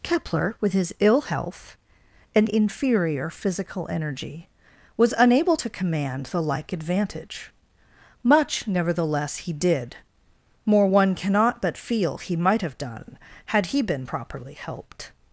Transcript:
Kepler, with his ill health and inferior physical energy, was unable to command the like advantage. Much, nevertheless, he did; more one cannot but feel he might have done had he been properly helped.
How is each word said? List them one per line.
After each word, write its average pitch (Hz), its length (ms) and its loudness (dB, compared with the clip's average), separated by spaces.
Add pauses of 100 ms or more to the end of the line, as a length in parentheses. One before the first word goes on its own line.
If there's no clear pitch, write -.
Kepler, 185 560 -2
with 196 140 0
his 185 260 -2
ill 214 220 6
health - 540 -8 (600)
and 214 140 4
inferior 202 800 0
physical - 600 -6
energy, 151 600 -8 (480)
was 226 200 4
unable 262 400 6
to 247 140 -6
command 151 580 -4
the 156 140 -2
like 143 320 -4
advantage. 170 800 -4 (720)
Much, 285 440 4
nevertheless, 165 720 0
he - 160 -8
did; 147 440 0 (680)
more 208 220 6
one 190 300 6
cannot 208 460 0
but 170 160 -2
feel 196 400 -2
he 175 200 -6
might 185 260 2
have 147 160 -8
done - 400 -12 (280)
had 202 200 0
he 269 160 -2
been 135 240 -2
properly 131 500 -10
helped. - 580 -14 (200)